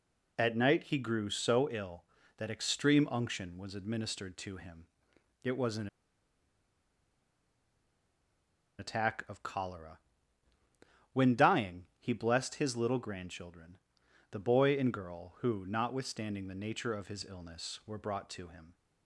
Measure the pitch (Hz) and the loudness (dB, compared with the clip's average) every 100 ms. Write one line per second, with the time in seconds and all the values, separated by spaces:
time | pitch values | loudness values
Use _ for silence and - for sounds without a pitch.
0 | _ _ _ - 117 113 131 165 - 147 | _ _ _ 0 2 4 4 4 2 -2
1 | 113 113 104 - - 120 143 113 98 85 | 0 0 0 0 4 4 4 -2 -6 -10
2 | _ _ _ _ 107 113 - - 143 147 | _ _ _ _ -8 -4 -4 2 6 6
3 | 147 120 117 - 90 87 98 98 98 113 | 6 2 -2 -4 -8 -8 -8 -6 -4 -2
4 | 110 - 95 80 104 95 85 82 80 _ | -2 -6 -8 -10 -10 -10 -12 -16 -20 _
5 | _ _ _ _ 127 131 120 107 101 _ | _ _ _ _ -4 0 0 0 -6 _
6 | _ _ _ _ _ _ _ _ _ _ | _ _ _ _ _ _ _ _ _ _
7 | _ _ _ _ _ _ _ _ _ _ | _ _ _ _ _ _ _ _ _ _
8 | _ _ _ _ _ _ _ - 98 113 | _ _ _ _ _ _ _ -12 -4 2
9 | 110 - - 101 - - 92 90 80 87 | 2 0 -12 -12 -6 -6 -6 -8 -14 -18
10 | _ _ _ _ _ _ _ _ - _ | _ _ _ _ _ _ _ _ -20 _
11 | _ 131 131 120 151 180 98 87 90 _ | _ 4 4 8 8 6 0 -8 -16 _
12 | - 110 113 123 127 - 147 120 117 127 | -4 0 2 2 0 -2 -2 0 0 0
13 | 110 95 90 - 87 87 82 92 _ _ | -2 -8 -10 -12 -14 -16 -20 -20 _ _
14 | _ _ _ 110 98 123 139 143 127 104 | _ _ _ -4 4 6 6 4 2 0
15 | 90 87 87 - 123 104 92 107 120 131 | -8 -10 -14 -2 0 0 -2 -2 0 -2
16 | 127 - 107 101 95 92 107 113 120 104 | -6 -6 -4 -4 -6 -6 -6 -4 -4 -4
17 | 95 101 98 92 85 82 - - - 107 | -6 -10 -10 -12 -14 -12 -10 -10 -10 -6
18 | 107 101 - - 87 87 80 _ _ _ | -2 -4 -4 -12 -12 -16 -20 _ _ _